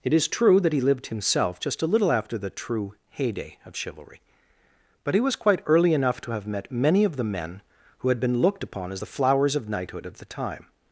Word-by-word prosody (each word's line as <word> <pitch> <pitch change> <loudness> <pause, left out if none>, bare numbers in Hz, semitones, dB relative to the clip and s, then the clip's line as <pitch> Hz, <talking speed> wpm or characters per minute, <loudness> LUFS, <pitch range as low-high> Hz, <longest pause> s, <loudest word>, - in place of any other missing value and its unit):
It - - 0
is 160 -1 +5
true 210 -5 +6
that 165 -5 +1
he 145 - +2
lived 135 0 +1
himself 100 -4 0
just - - -3
a 160 - +1
little 205 0 +3
after 115 -2 -1
the 100 -2 -6
true 105 -1 -6 0.2
heyday 125 -7 -5
of - - -17
chivalry; - - -9 0.8
but - - -2
he 195 - +5
was 265 +2 +1
quite 205 -5 +3
early 165 +2 +5
enough 130 -4 +1
to 125 - -8
have 105 -2 -5
met 100 +2 -6
many 150 +11 +3
of 185 -9 0
the 125 - -1
men 95 -3 -5 0.4
who 130 - -1
had 125 -2 +2
been 125 0 0
looked 195 +2 +2
upon 95 -1 -7
as 95 - -6
the - - -7
flowers 135 +2 +2
of 115 -7 -3
knighthood 95 -4 -6
of - - -12
the - - -15
time. - - -7
130 Hz, 230 wpm, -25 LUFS, 105-160 Hz, 0.8 s, true